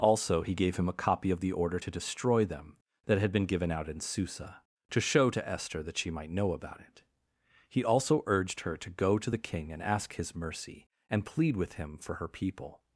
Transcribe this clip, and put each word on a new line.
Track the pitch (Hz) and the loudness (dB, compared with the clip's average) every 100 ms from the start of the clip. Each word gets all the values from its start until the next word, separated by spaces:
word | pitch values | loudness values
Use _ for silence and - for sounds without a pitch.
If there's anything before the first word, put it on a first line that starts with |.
Also | 110 110 - 82 | 6 6 4 2
he | 80 | 2
gave | 92 90 90 | 2 2 2
him | 90 | -2
a | - | 2
copy | - 92 98 | 2 2 2
of | 87 | 0
the | 92 | 0
order | 90 85 87 | 0 0 -2
to | - | -4
destroy | 90 - - 127 117 | -6 -8 -2 2 4
them, | 101 - 73 - _ _ - | 2 -2 -10 -20 _ _ 0
that | 101 | 2
had | 101 | 4
been | 101 95 | 2 2
given | 90 87 | 0 0
out | 80 78 | -2 -4
in | 78 | -8
Susa, | - - 90 - 90 - _ _ _ | -6 -4 -4 -6 -12 -14 _ _ _
to | 120 | -2
show | - 156 127 | 2 4 4
to | 113 - | 2 -4
Esther | 90 - 80 | -6 -6 -6
that | 78 - | -6 -6
she | 87 | -4
might | 80 78 | -6 -4
know | 92 98 | 0 0
about | 78 - - | -2 -8 -14
it. | - - _ _ _ _ _ _ _ | -20 -20 _ _ _ _ _ _ _
He | 127 | 0
also | 113 123 - 156 - | 4 4 4 0 4
urged | 98 92 - | 2 2 -4
her | 90 80 | -6 -6
to | - | -8
go | 90 95 107 | 0 2 4
to | - | 2
the | - | -4
king | - 85 78 | -4 -6 -6
and | 80 | -6
ask | - 104 - | 0 0 -2
his | - 82 | -8 -8
mercy | 85 82 - - - _ _ _ | -6 -6 -8 -12 -16 _ _ _
and | 104 | -2
plead | - - 160 113 | 0 0 2 2
with | 107 | -2
him | - 76 76 | -4 -8 -8
for | - | -8
her | 82 82 | -6 -8
people. | - 95 - - - _ | -4 -4 -4 -14 -14 _